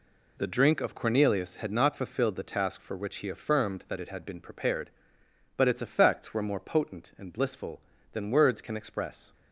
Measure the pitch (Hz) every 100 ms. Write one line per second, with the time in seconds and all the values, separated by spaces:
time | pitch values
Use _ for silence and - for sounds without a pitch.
0 | _ _ _ _ 98 120 143 156 123 -
1 | 117 120 143 101 90 - 104 110 139 -
2 | 131 - 117 95 - 107 95 - - 95
3 | 98 - 101 - - 151 107 95 - 92
4 | 87 95 78 87 - - 127 85 76 _
5 | _ _ _ _ _ - 127 120 113 -
6 | 170 87 - 110 104 98 - 156 - 90
7 | - - 98 98 127 - 90 76 _ _
8 | _ 110 104 131 143 113 - 110 - -
9 | 82 - - _ _